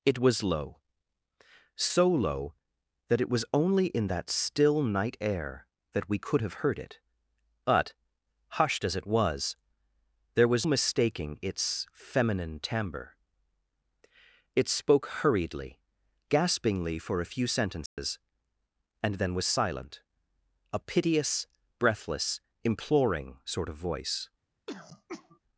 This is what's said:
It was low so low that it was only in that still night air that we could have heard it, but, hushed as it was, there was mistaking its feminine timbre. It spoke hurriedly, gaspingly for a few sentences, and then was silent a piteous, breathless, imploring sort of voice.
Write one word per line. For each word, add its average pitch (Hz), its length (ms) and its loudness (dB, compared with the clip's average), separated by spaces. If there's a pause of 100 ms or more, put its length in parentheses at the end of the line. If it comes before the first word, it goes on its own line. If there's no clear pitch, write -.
It 131 140 4
was 123 260 4
low 76 340 0 (1000)
so - 300 2
low 76 460 0 (540)
that 120 140 2
it - 80 0
was 117 240 0
only 185 340 2
in 107 200 0
that 90 220 -4
still 147 540 2
night 104 380 0
air 80 460 -4 (260)
that 95 160 -2
we 101 100 0
could - 220 0
have 101 200 -6
heard 127 160 0
it, - 220 -14 (680)
but, 104 280 2 (680)
hushed - 240 2
as 92 120 -2
it 95 120 -4
was, 98 480 0 (800)
there 117 140 8
was 120 180 2
mistaking 117 760 0
its - 520 -6
feminine 92 680 -2
timbre. 85 580 -6 (1400)
It 127 140 2
spoke - 360 4
hurriedly, 80 720 -2 (520)
gaspingly 98 680 0
for 90 220 -2
a 85 120 -6
few 123 140 -2
sentences, 85 720 -6 (840)
and 104 120 -2
then 90 200 -2
was 92 100 0
silent 73 560 -4 (680)
a 104 80 -4
piteous, - 640 0 (320)
breathless, - 640 0 (240)
imploring 98 800 0
sort - 260 -6
of 76 60 -10
voice. 76 540 -6 (1300)